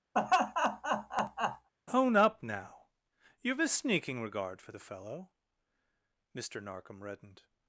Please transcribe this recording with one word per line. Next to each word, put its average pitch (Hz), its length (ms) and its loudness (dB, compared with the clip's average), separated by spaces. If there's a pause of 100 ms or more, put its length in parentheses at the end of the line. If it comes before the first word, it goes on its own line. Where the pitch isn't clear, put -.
(1900)
Own 254 240 4
up 208 280 6
now; 101 460 -8 (500)
you've 262 220 -2
a 320 80 2
sneaking 147 520 0
regard 98 400 -4
for - 120 -16
the 107 80 -14
fellow!" 110 540 -12 (1000)
Mister 120 260 -8
Narkom 98 440 -10
reddened. 101 400 -14 (260)